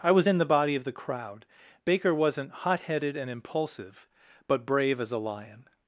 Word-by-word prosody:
I 170 - +6
was 185 +1 +7
in 195 -3 +5
the 165 - +4
body 145 -2 +4
of 135 -2 -3
the 130 - -5
crowd. 115 -3 -8 0.4
Baker 180 0 +3
wasn't 150 -3 +1
hot 180 0 0
headed 150 -3 -2
and 135 -3 -5
impulsive, 120 - -6 0.4
but 130 -4 +1
brave 135 -1 +2
as 120 0 -3
a 120 - -1
lion. 110 +2 -9
140 Hz, 195 wpm, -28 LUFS, 120-160 Hz, 0.4 s, was